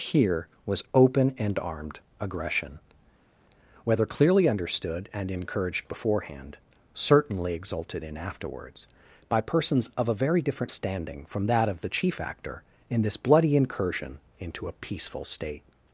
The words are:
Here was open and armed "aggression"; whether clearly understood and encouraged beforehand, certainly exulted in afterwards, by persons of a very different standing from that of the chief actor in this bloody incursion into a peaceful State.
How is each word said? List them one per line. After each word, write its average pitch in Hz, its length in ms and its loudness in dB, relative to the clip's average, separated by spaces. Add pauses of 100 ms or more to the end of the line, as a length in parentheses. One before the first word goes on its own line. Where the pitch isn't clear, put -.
Here 92 460 2 (180)
was 101 180 0 (120)
open 131 420 6
and 104 220 -2
armed 78 400 -8 (200)
"aggression"; 82 600 -6 (1040)
whether 110 220 4
clearly 175 420 4
understood 92 640 -2
and 98 180 -4
encouraged 90 600 -4
beforehand, 73 680 -4 (360)
certainly 95 600 4
exulted 82 480 -4
in 76 140 -10
afterwards, 76 720 -8 (400)
by 113 140 2
persons 143 560 2
of 117 100 0
a 113 80 0
very 147 260 0
different 131 300 -2
standing 82 560 -2
from 101 220 -2
that 113 200 4
of 92 140 -4
the 90 80 -6
chief - 300 -2
actor 76 420 -10 (300)
in 117 100 2
this 107 160 2
bloody 147 380 6
incursion 90 640 -2 (180)
into 90 300 -8
a - 100 -10
peaceful - 460 -4
State. 76 400 -4 (300)